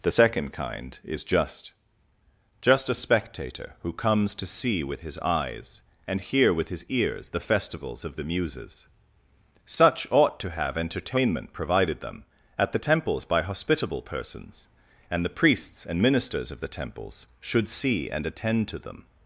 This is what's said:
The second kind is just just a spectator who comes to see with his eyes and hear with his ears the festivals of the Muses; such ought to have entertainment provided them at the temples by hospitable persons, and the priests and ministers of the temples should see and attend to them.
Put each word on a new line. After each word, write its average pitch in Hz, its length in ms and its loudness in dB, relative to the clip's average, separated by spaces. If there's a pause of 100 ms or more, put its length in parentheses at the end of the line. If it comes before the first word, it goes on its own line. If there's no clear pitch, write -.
The 87 80 4
second 101 440 4
kind 62 520 -8
is 73 200 -6
just - 480 0 (880)
just 135 280 4
a 123 60 0
spectator - 880 -2
who 85 100 -4
comes 107 420 2
to 92 120 -4
see 98 360 2
with 69 180 -4
his 76 180 -8
eyes 67 640 -2 (260)
and 95 140 -2
hear 127 320 4
with 80 160 0
his 87 200 -6
ears 95 420 -2
the 85 100 -2
festivals 82 640 -2
of 73 100 -8
the 78 80 -6
Muses; 76 640 -4 (800)
such - 460 4
ought 143 260 4
to 90 120 -6
have 76 260 -4
entertainment 85 760 0
provided 82 460 2
them 50 240 -10 (340)
at - 140 2
the 120 80 0
temples 131 480 0
by 85 160 2
hospitable 92 600 -2
persons, - 680 -10 (400)
and 87 160 0
the 85 100 -4
priests - 480 2
and 85 160 -2
ministers 92 520 0
of 64 100 -10
the 76 80 -6
temples 58 560 -8 (160)
should 110 260 0
see 104 440 2
and 76 160 -4
attend 110 420 0
to - 80 -8
them. 62 300 -12 (180)